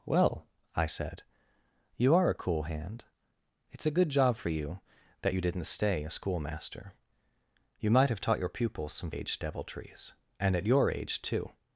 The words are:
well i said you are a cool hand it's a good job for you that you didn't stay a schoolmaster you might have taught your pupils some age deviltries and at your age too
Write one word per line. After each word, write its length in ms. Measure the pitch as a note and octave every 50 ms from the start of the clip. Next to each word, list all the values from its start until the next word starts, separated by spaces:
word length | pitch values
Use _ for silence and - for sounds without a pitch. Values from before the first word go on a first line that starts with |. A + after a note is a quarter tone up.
| _
well 420 | - C#3 F3 F3+ - - - - _ _ _ _ _ _
i 120 | E2 D#2+
said 340 | D#2 - - D#2 D2+ - - - _ _ _ _ _ _ _ _ _ _ _ _ _ _
you 200 | - A#2+ C3 D#3+
are 120 | F#3 F3+
a 160 | A#2+ - - -
cool 200 | F#2+ E2+ D#2 D2
hand 420 | D#2 D#2 D2+ D#2 F2 A2 A#2+ - _ _ _ _ _ _ _ _ _ _ _ _ _
it's 160 | - - -
a 120 | D#3 D3
good 120 | E3+ F3+ D#3
job 260 | C3+ C#3 C3 B2+ A#2
for 140 | - - E2+
you 300 | D#2+ D#2 D2 C#2+ F2+ - _ _ _ _ _ _ _ _
that 140 | - G2
you 80 | F2+ F#2
didn't 240 | F2 F2 E2+ F#2 D#2
stay 400 | - - - G#2+ G#2 F#2+ D#2 D2+
a 60 | D#2
schoolmaster 840 | - - - G2 F2+ E2 D2+ D2 D#2 D#2 - - - - - G2 - _ _ _ _ _ _ _ _ _ _ _ _ _ _ _ _ _
you 100 | - G#2+
might 180 | A2+ B2+ C#3 C#3
have 120 | G#2+ -
taught 180 | - A2+ A2 -
your 100 | F2+ -
pupils 440 | - - A#2+ A2 _ - D2+ D2
some 180 | - - - E2
age 320 | - D2+ - - - -
deviltries 760 | D#2 D#2 D#2 D#2 - - - - - - - - - - - _ _ _ _ _
and 160 | G2 F#2+ F#2
at 100 | F2 E2+
your 240 | G#2+ B2+ C#3 B2 F2+
age 320 | - D#2 - - - -
too 300 | - - A#2+ F#2+ E2 - - _ _ _ _